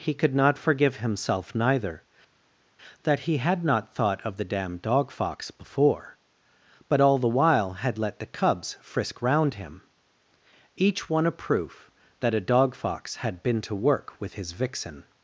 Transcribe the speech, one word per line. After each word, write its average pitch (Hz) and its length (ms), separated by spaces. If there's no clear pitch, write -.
He 147 140
could 135 180
not 139 240
forgive 139 400
himself 104 560
neither, 113 480
that 147 180
he 156 180
had 170 260
not 123 280
thought 101 320
of 101 120
the 101 80
damned 92 360
dog 123 300
fox - 400
before, - 680
but 139 140
all 139 180
the 123 80
while 120 460
had 117 260
let 107 220
the 110 40
cubs 107 560
frisk - 400
round 139 340
him, 80 260
each 196 320
one 160 180
a 165 40
proof - 600
that 117 120
a 110 60
dog 127 340
fox - 440
had 95 260
been 117 200
to - 120
work 120 460
with 98 140
his 85 180
vixen. 90 500